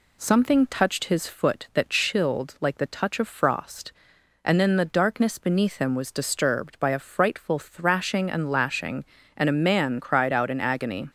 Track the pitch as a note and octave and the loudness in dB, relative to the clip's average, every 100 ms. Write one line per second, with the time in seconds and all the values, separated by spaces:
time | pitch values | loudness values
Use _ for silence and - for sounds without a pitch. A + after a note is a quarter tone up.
0 | _ _ - A3 B3 C#4 C4 - F#3+ - | _ _ 2 4 6 4 2 2 0 0
1 | - E3 - - D3 - - - - - | -2 -2 -2 0 0 0 -4 -2 0 -2
2 | - G#3 D3+ A#2+ C3 - D3 - C#3+ - | 0 0 0 -2 -6 -4 -4 -2 -6 -4
3 | G3 - A3+ - C#3+ - - - - _ | -4 -4 -6 0 0 0 -6 -18 -18 _
4 | _ _ _ _ - F3+ G3 F#3+ E3+ F3 | _ _ _ _ 2 4 4 2 2 2
5 | G3+ - A3+ - F3+ F3+ G3+ - C3 B2+ | 0 2 -2 0 0 2 0 0 -2 -2
6 | C3 - C#3 - C#3+ A#2+ - - C#3+ C3+ | -4 -6 -6 0 0 0 -4 -4 -2 -2
7 | - - G3 - - D3+ - - E3+ F#3 | -4 0 0 0 -4 -4 -4 -2 0 0
8 | - G3 F#3+ E3 D3+ C#3 B2+ - E2+ C3 | 0 -2 -2 -2 -2 0 -2 -4 -8 -8
9 | - _ _ - D3 D3 E3+ G3+ C#3 A#2+ | -10 _ _ -2 0 2 2 2 0 -4
10 | - C3+ C3 B2+ A#2+ C3 A2+ C3 B2 F#2+ | 0 0 2 0 -2 -2 -2 -2 -4 -6
11 | C#3+ | -8